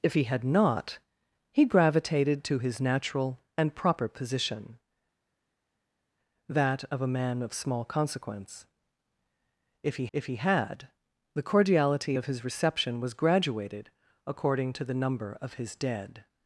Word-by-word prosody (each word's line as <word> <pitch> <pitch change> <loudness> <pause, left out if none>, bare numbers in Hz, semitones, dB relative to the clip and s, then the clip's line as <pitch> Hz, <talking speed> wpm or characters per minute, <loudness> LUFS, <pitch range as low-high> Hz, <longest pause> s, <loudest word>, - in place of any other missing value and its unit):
If - - +3
he 155 - +4
had 130 0 -2
not, 195 +12 +3 0.5
he 295 - +7
gravitated 155 - +4
to 140 -3 0
his 125 -3 -3
natural 130 0 -1 0.2
and 155 -2 +1
proper 165 -10 +1
position, 120 -2 -4 1.7
that 135 -2 +1
of 140 -2 -4
a 135 - -1
man 125 -1 -1
of 115 - -7
small 125 -4 -3
consequence; 135 -9 -5 1.2
if 145 - -2
he 130 -3 -3
if 145 -4 -4
he 130 - -5
had, 170 -4 0 0.5
the 150 - -2
cordiality 150 -8 +4
of 130 0 -2
his 130 -3 -5
reception 125 -2 0
was 125 -1 -5
graduated 125 - +1 0.4
according 135 -2 -1
to 145 - -5
the 130 -1 -4
number 130 -5 -3
of 130 - -9
his 120 -4 -8
dead. 115 -8 -6
130 Hz, 140 wpm, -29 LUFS, 125-150 Hz, 1.7 s, he